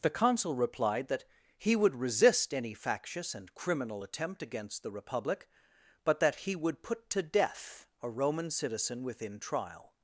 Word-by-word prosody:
The - - +4
Consul 230 - +3
replied 120 0 0
that 135 - -2 0.3
he 220 +4 +4
would 210 - +5
resist 125 - +6
any 120 -5 -3
factious 170 +10 -4
and 95 -3 -14
criminal 125 - -3
attempt 160 - -6
against 105 -1 -7
the - - -7
Republic, - - -4 0.5
but - - +3
that - - +5
he 195 0 -3
would 165 -1 -2
put 230 0 -6
to 195 - +2
death 190 +5 0 0.2
a 120 - -4
Roman 145 +7 0
citizen 125 -3 -1
within 110 -4 -7
trial. - - -5
135 Hz, 160 wpm, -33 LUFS, 115-185 Hz, 0.5 s, resist